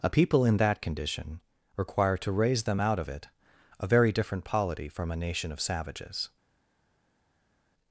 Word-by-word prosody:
A -, -, +3 dB
people 150 Hz, -5 st, +5 dB
in 110 Hz, -3 st, +5 dB
that 105 Hz, -1 st, +3 dB
condition 80 Hz, +1 st, -5 dB, 0.3 s
require 95 Hz, -2 st, +1 dB
to 100 Hz, -, -4 dB
raise 110 Hz, +4 st, +2 dB
them 100 Hz, -2 st, -1 dB
out 105 Hz, -1 st, +1 dB
of 80 Hz, -, -5 dB
it 70 Hz, +1 st, -11 dB, 0.5 s
a -, -, -5 dB
very 120 Hz, +1 st, +6 dB
different 100 Hz, -4 st, -2 dB
polity 90 Hz, -8 st, -2 dB
from 85 Hz, +2 st, -6 dB
a 80 Hz, -, -5 dB
nation 85 Hz, -1 st, -4 dB
of 75 Hz, -, -10 dB
savages. 80 Hz, -6 st, -4 dB
95 Hz, 160 wpm, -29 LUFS, 80-110 Hz, 0.5 s, very